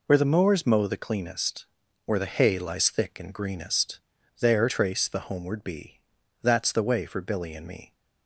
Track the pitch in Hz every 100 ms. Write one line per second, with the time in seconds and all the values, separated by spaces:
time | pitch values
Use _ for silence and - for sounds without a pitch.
0 | - 143 139 165 196 196 123 110 101 101
1 | - 107 85 76 - - - _ _ _
2 | - 104 95 - 123 92 87 87 - -
3 | 101 - 87 98 98 92 - - - -
4 | _ _ _ _ 120 110 120 - 98 92
5 | - - - 95 87 107 95 78 - _
6 | _ _ _ _ 120 117 - 113 107 117
7 | 78 98 87 98 85 78 85 85 - _
8 | _ _